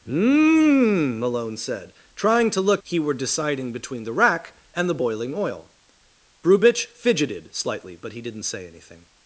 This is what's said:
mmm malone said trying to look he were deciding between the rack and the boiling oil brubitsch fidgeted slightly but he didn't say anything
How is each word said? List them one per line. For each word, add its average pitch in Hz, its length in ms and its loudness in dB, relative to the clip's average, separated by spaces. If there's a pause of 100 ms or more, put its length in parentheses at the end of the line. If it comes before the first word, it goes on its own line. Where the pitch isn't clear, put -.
mmm 247 1080 4
malone 117 400 -4
said 98 360 -8 (220)
trying 226 360 2
to 190 100 -2
look 196 220 0
he 175 160 -2
were 147 140 0
deciding 131 600 -4
between 117 300 -10
the 110 100 -8
rack 180 400 0 (220)
and 180 140 -2
the 170 60 -2
boiling 120 400 -2
oil 113 360 -6 (720)
brubitsch 202 440 4
fidgeted 139 680 -2
slightly 95 420 -6
but 101 160 -12
he 117 80 -12
didn't 110 240 -10
say 95 220 -8
anything 82 400 -20 (180)